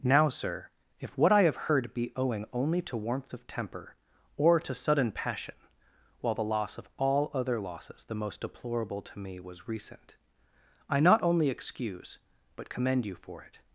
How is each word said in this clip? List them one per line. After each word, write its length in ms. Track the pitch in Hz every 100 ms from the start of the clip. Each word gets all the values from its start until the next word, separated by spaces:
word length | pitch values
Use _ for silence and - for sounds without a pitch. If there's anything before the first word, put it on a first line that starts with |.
Now, 260 | 127 139 156
Sir, 420 | - 95 87 - _ _ _
if 160 | 107
what 160 | - 165
I 120 | 208
have 240 | 175 -
heard 280 | - 143 117
be 200 | - 120
owing 300 | - 131 110 107
only 280 | 123 143 175
to 120 | 175
warmth 380 | 113 107 131 -
of 160 | 123 -
temper, 480 | - 107 92 85 _ _ _ _ -
or 240 | 151 170
to 120 | -
sudden 380 | - - 147 120
passion, 440 | - 123 107 - - _ _ _ _ _ _
while 140 | 120
the 80 | 107
loss 340 | 107 107 104 -
of 120 | -
all 340 | - 135 139 147
other 260 | 139 127 117
losses 460 | 95 85 - -
the 100 | -
most 260 | 107 107 -
deplorable 600 | 110 - 120 117 107 101
to 180 | - 104
me 220 | 98 90
was 280 | 90 90 -
recent, 500 | 110 - 107 - - _ _ _ _ _ _ -
I 140 | 143
not 220 | 165 220
only 260 | 175 170 147
excuse, 680 | 123 - - 117 90 - - _ _ _ -
but 100 | -
commend 380 | - 127 131 107
you 100 | 87
for 280 | - 87
it. 160 | - - _